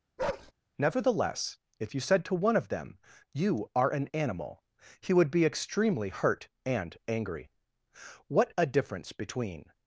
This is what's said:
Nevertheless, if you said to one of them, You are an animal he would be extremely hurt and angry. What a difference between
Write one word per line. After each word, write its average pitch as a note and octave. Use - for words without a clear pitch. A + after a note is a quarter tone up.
Nevertheless, D#3+
if A2
you C3+
said F#3+
to F#3+
one G#3
of B2+
them, D#2
You E3
are B2+
an C#3+
animal G2+
he -
would F3
be E3
extremely D#3
hurt -
and G#2+
angry. G2
What F#3
a F3
difference B2+
between G2+